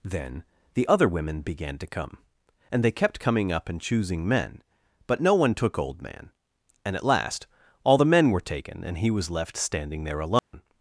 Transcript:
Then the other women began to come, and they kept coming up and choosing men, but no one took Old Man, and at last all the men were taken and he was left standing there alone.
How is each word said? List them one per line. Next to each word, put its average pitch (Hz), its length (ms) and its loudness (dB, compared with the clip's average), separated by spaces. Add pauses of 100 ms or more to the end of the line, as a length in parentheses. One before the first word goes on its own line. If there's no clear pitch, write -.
Then 76 400 -8 (300)
the - 160 0
other 180 200 6
women 78 340 -2
began 73 380 -8
to 80 60 -8
come, - 320 -8 (540)
and 123 120 2
they 113 80 6
kept - 280 -2
coming 107 320 0
up 82 160 -2
and 85 140 -8
choosing 92 460 -2
men, 98 340 -2 (460)
but 123 140 0
no 180 140 6
one 143 200 4
took - 240 -2
Old 69 240 -6
Man, - 280 -16 (540)
and 98 100 -4
at 92 120 -4
last 90 400 0 (360)
all 135 160 6
the 143 80 6
men 160 260 6
were 90 100 2
taken 82 420 -10
and 82 160 -6
he 110 100 2
was 95 220 -2
left 82 260 -6
standing 78 460 -6
there 76 160 -4
alone. 87 420 -2 (200)